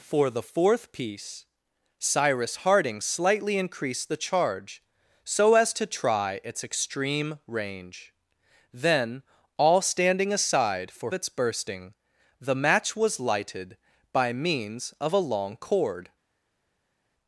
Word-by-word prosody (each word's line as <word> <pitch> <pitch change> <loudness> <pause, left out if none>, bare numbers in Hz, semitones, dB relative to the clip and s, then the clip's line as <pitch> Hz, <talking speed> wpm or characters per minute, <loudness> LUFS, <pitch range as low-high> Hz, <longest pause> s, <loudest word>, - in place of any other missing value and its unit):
For 145 -4 +1
the 120 0 -4
fourth 195 - +1
piece 105 -7 -9 0.5
Cyrus 135 -5 +2
Harding 185 - +4
slightly 200 - +1
increased 145 -9 -4
the 155 - -3
charge, 145 - -2 0.4
so 210 +2 +5
as 225 0 +6
to 225 - -2
try 100 - -1
its - - -7
extreme 145 +2 -3
range. 100 - -9 0.6
Then, 125 -3 +1 0.4
all 160 +7 +6
standing 185 +2 +2
aside 95 - +1
for - - -9
its 185 -1 -3
bursting, 95 -4 -4 0.4
the 135 +1 -1
match 160 - +3
was 220 -1 +1
lighted 100 -6 -4 0.3
by 125 -2 +1
means 125 -6 -3
of 150 +5 -2
a 195 -3 +3
long 100 -5 -4
cord. - - -2
140 Hz, 120 wpm, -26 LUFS, 110-185 Hz, 0.6 s, as